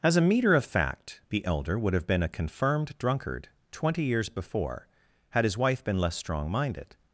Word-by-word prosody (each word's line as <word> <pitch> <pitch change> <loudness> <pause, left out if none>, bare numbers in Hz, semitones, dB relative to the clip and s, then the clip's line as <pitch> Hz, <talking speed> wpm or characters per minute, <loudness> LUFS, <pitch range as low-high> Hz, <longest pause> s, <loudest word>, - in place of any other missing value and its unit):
As 165 +2 +6
a - - +7
meter 205 +2 +6
of 140 -5 +4
fact, - - -2
the 105 -2 -2
elder 85 +2 -1
would 105 -4 0
have 90 -4 0
been 90 -3 +3
a - - +1
confirmed 135 - -1
drunkard 125 - -3 0.2
twenty 160 +1 -1
years 115 -6 0
before - - -5 0.4
had 115 - +3
his 110 -1 +1
wife 130 0 +2
been 100 -3 0
less 85 -1 0
strong 75 -1 -4
minded. 130 +4 -3
115 Hz, 195 wpm, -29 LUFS, 90-145 Hz, 0.4 s, a